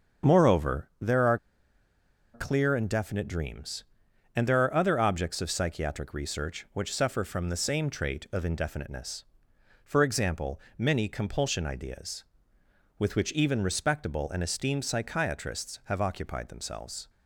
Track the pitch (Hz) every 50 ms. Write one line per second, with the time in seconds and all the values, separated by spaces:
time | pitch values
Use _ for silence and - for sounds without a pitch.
0 | _ _ _ _ - 143 165 185 165 123 92 82 76 69 64 76 - _ _ _
1 | 104 104 123 127 123 117 117 117 _ _ _ _ _ _ _ _ _ _ _ _
2 | _ _ _ _ _ _ _ - - - 139 139 139 139 143 120 110 95 110 110
3 | 104 - 98 101 92 71 87 85 76 64 53 60 - - - - - _ _ _
4 | _ _ _ _ _ _ _ 120 120 120 127 127 127 131 - 156 185 196 165 120
5 | 113 104 95 85 90 82 - - 92 82 - - 92 85 - - 80 73 71 -
6 | 73 - - 73 71 - - 80 73 80 - - - _ _ 101 101 - - -
7 | 139 127 - 113 95 - - 98 87 87 87 85 - - 139 156 156 143 - -
8 | - 69 67 73 - - - 95 82 85 82 78 80 76 - 76 71 69 69 64
9 | - - - - - - _ _ _ _ _ _ _ _ - _ _ _ - 143
10 | 147 139 110 - 107 90 82 - 76 67 71 - - - - - 110 147 156 120
11 | 107 101 - - 104 101 - - 139 135 - - 82 73 67 64 65 65 65 -
12 | - - - - - _ _ _ _ _ _ _ _ _ _ _ _ _ _ _
13 | 107 101 - 107 98 - - 156 151 143 139 113 98 92 - - - 147 151 151
14 | - - 73 76 73 78 - 90 87 82 - - - 135 139 139 127 - - 117
15 | 113 - - 160 165 107 71 - - - 58 - - - - - _ - 101 92
16 | 104 95 - - - - 69 64 60 - - - - - 57 53 57 - - -
17 | - _ _ _ _